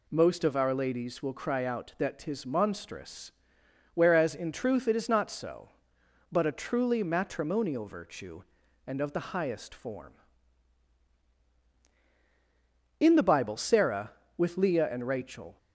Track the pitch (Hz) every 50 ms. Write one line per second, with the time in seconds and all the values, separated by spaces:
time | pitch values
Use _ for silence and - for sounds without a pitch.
0 | _ _ - 156 165 180 180 - - 156 127 139 131 131 131 131 135 131 123 123
1 | 120 123 123 - - 135 131 - - 160 139 131 127 127 123 110 - - - _
2 | 151 135 - - - 160 143 135 - 123 135 170 202 214 202 202 - - - 69
3 | 65 - - - - - _ _ _ _ _ _ _ _ _ _ _ _ _ 170
4 | 170 175 170 160 160 160 160 - 175 165 151 - - 254 262 254 262 233 220 226
5 | 220 - 233 208 190 - - - - 87 65 - - - _ _ _ _ _ _
6 | _ _ _ _ _ _ - 170 160 156 139 - - - - 240 247 247 240 226
7 | 202 160 165 175 196 - - - 151 151 147 156 - 175 139 120 107 98 90 87
8 | 85 - - - 101 90 82 85 87 _ _ _ _ _ _ _ _ - 135 139
9 | 143 147 147 170 - - - 185 160 135 110 101 - - - - - 123 104 87
10 | 71 69 - _ _ _ _ _ _ _ _ _ _ _ _ _ _ _ _ _
11 | _ _ _ _ _ _ _ _ _ _ _ _ _ _ _ _ _ _ _ _
12 | _ _ _ _ _ _ _ _ _ _ _ _ _ _ _ _ _ _ _ _
13 | 285 330 339 311 196 185 160 139 123 101 110 - - - 226 214 185 131 104 98
14 | 104 - - _ _ _ _ - 175 170 - 185 190 196 175 165 156 - - 127
15 | 120 123 135 131 127 - - - 87 85 - _ _ _